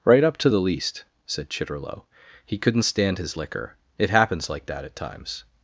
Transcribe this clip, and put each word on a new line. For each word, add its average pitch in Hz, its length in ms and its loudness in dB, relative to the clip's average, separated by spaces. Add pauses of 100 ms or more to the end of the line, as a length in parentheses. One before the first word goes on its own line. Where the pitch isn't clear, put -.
"Right 127 200 8
up 156 140 2
to - 120 2
the 107 140 4
least," - 440 -4 (220)
said - 220 -8
Chitterlow, - 560 -10 (400)
"he 104 120 -6
couldn't 117 260 2
stand 98 360 0
his 85 200 -8
liquor. 73 420 -10 (200)
It 104 140 0
happens 110 380 2
like 73 180 -8
that 69 180 -8
at - 100 -16
times." - 500 -12 (200)